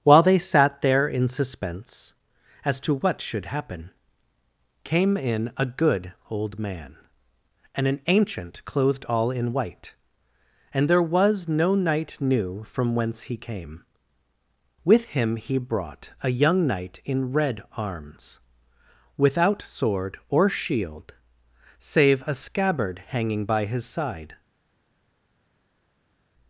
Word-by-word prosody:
While 150 +3 +10
they 185 +1 +6
sat 145 -6 +4
there 135 +1 +4
in 125 -3 0
suspense 120 -6 -4 0.5
as 140 -2 +2
to 145 +1 +1
what 170 +6 -1
should 105 -5 -4
happen, 90 - -8 0.9
came 190 +5 +2
in 120 - -2
a 135 - +1
good 120 - 0 0.2
old 105 -2 -4
man, 90 -10 -8 0.8
and 135 - 0
an 135 +1 0
ancient, 190 - +1
clothed 135 -1 0
all 115 0 +1
in 120 -2 -3
white, 125 - -5 0.8
and 140 +2 +2
there 175 0 +6
was 180 +3 +2
no 165 +4 +2
knight 160 -5 -1
knew 110 -8 -1
from 120 +2 -2
whence 115 -1 -2
he 120 - -7
came. 95 -9 -11 1.0
With 220 +7 +6
him 115 - -1
he 130 +4 -3
brought 105 - -6
a 130 - +1
young 150 +8 +3
knight 90 -8 -4
in 130 -2 -2
red 140 -7 0 0.2
arms, 85 - -9 0.8
without 170 +9 +3
sword 95 -3 -2
or 170 +8 +5
shield, 85 - -4 0.6
save 140 -4 +4
a 150 0 -3
scabbard 125 - -1
hanging 110 -4 -2
by 110 0 0
his 120 +2 -4
side. 115 - -4
130 Hz, 125 wpm, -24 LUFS, 105-150 Hz, 1.0 s, While